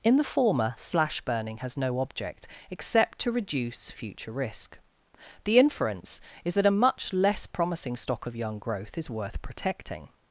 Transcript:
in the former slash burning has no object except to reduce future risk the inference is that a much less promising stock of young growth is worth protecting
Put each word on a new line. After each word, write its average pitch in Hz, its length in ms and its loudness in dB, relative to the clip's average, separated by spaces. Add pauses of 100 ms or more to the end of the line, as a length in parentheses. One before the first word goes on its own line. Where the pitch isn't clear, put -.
in 240 140 8
the 294 60 6
former 156 540 2
slash - 440 0
burning 113 360 -4
has 127 200 -4
no 127 220 0
object - 480 -6 (240)
except - 480 0
to 247 120 -2
reduce 151 600 -2
future - 400 -10
risk 120 480 -4 (640)
the 220 160 6
inference 117 640 2 (220)
is 175 120 -2
that 196 100 4
a 202 60 8
much 214 420 2
less 190 320 2
promising 170 500 -2
stock - 300 -2
of 120 100 -6
young 110 220 -4
growth 104 400 -4
is 160 140 -4
worth 107 320 -4
protecting - 640 -6 (240)